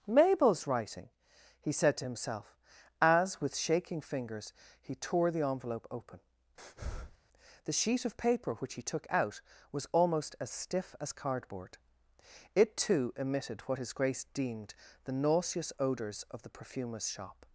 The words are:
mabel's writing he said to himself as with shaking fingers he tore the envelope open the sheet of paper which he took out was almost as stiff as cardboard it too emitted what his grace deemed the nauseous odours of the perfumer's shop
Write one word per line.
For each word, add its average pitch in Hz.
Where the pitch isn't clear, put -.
mabel's 277
writing 117
he 156
said 147
to -
himself 120
as 170
with 143
shaking 170
fingers 113
he 135
tore 170
the 156
envelope 123
open -
the 156
sheet 240
of 226
paper 240
which -
he 123
took -
out 127
was 143
almost 165
as 127
stiff -
as 147
cardboard 117
it 214
too 135
emitted 135
what 131
his 123
grace 135
deemed 117
the 131
nauseous 151
odours 120
of 117
the 113
perfumer's 117
shop -